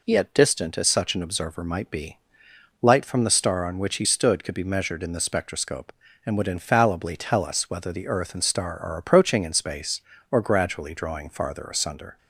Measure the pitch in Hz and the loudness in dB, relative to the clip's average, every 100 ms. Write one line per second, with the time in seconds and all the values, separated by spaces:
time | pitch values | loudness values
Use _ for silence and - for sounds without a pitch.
0 | - 214 - - 143 - 82 - - - | 4 2 4 6 6 4 -4 0 2 2
1 | 87 95 85 - 82 85 87 87 - 80 | 0 -4 -4 -4 -4 -6 -4 -4 -4 -8
2 | 76 - _ _ - - _ _ 120 135 | -8 -14 _ _ -20 -20 _ _ 6 6
3 | - 131 110 - 110 90 87 92 98 - | 4 0 2 2 2 0 -2 -2 -4 -2
4 | 107 - 131 90 - 95 92 95 - 82 | 0 4 4 2 -2 -6 -2 -2 -2 -6
5 | 90 85 - 85 - - - 65 - _ | -6 -4 -2 -4 -4 -8 -6 -8 -10 _
6 | - _ - 104 98 90 - 117 117 87 | -20 _ -2 0 0 -4 2 6 6 2
7 | 85 85 - 113 76 - - 90 90 90 | -6 -8 0 0 0 -4 -4 -8 -6 -8
8 | - 98 87 90 - - 87 82 87 82 | -4 -4 -4 -4 -2 -2 -4 -8 -8 -8
9 | - 180 185 113 82 - - 73 - - | 4 4 6 -2 -2 -4 -4 -8 -8 -8
10 | _ - _ 123 101 98 87 - 76 80 | _ -20 _ -2 2 2 2 -4 -10 -8
11 | 82 78 71 - 69 73 - - - 76 | -6 -6 -10 -6 -6 -6 -8 -4 -4 -6
12 | - - | -14 -18